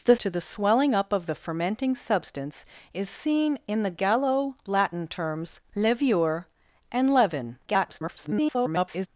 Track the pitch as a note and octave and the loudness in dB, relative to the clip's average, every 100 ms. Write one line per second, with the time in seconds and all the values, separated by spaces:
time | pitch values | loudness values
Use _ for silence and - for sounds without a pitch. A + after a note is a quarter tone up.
0 | - A#3+ G3+ F3 - - G3+ A#3 C#4+ G#3 | 4 4 2 -4 -8 -2 2 4 4 2
1 | G3+ G3 E3+ D#3 - D#3+ F3 G#3+ C4 B3+ | 2 -2 -2 -6 -4 -2 -2 -2 -2 -2
2 | - G3 - C#3 C#3 - - - - F3+ | 0 -2 -2 -8 -8 -10 -20 -20 -12 -8
3 | G3 - D#4 D4+ D4+ C#4+ - G#3+ G3+ E3+ | -8 -4 0 2 2 -2 -2 -2 -2 0
4 | F#3+ A#3 C4+ C4+ C#4 C4 - G3 G3 F3 | 0 2 2 0 -2 -6 -2 0 0 -2
5 | E3 - D#3+ D#3 E3+ - _ G3+ G#3+ A#3 | -8 -4 -4 -4 -8 -14 _ -2 0 2
6 | C#4 F#3 D#3+ D#3+ F3+ _ _ _ _ B3 | 2 4 2 0 -8 _ _ _ _ 0
7 | C4 C4+ G3+ D#3 A#2+ B2 - G3+ F#3 - | 4 4 4 0 -6 -12 -2 -2 -2 -6
8 | D#3+ - - G#3 D4+ B3 B3 E3 F#3 F#3 | -10 -10 -4 0 0 0 0 0 -2 -4
9 | F#3 | -6